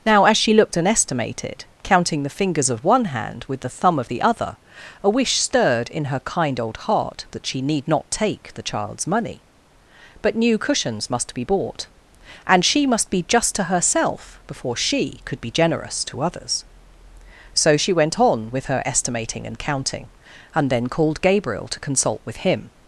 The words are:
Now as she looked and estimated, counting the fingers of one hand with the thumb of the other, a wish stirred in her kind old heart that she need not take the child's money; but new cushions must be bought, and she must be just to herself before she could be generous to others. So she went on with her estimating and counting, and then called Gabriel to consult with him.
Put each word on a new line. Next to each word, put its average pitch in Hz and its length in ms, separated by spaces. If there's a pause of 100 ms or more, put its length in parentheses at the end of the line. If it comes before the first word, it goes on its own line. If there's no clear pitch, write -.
Now 208 200
as 214 120
she - 160
looked 214 240
and 170 100
estimated, - 760 (180)
counting 170 400
the 139 60
fingers 156 400
of 117 140
one 233 220
hand 113 420
with 135 140
the 165 80
thumb 170 300
of 120 100
the 120 140
other, 214 340 (480)
a 202 60
wish 240 300
stirred 131 500
in 151 160
her 135 160
kind 147 380
old 117 180
heart - 540
that - 140
she - 160
need 139 260
not 156 220
take - 440
the 113 100
child's 107 440
money; 180 360 (800)
but 214 160
new 226 200
cushions 127 540
must - 220
be 123 100
bought, 160 440 (600)
and 185 160
she 294 240
must 233 240
be 180 160
just - 300
to 196 80
herself 185 840
before - 300
she - 480
could - 160
be 117 100
generous - 540
to 120 160
others. - 420 (920)
So 156 220
she 151 160
went 160 300
on 120 300
with 131 160
her 131 180
estimating 113 600
and 113 140
counting, 135 480 (480)
and 147 140
then 123 180
called 156 340
Gabriel 185 460
to - 120
consult 131 460
with 110 120
him. 175 340 (160)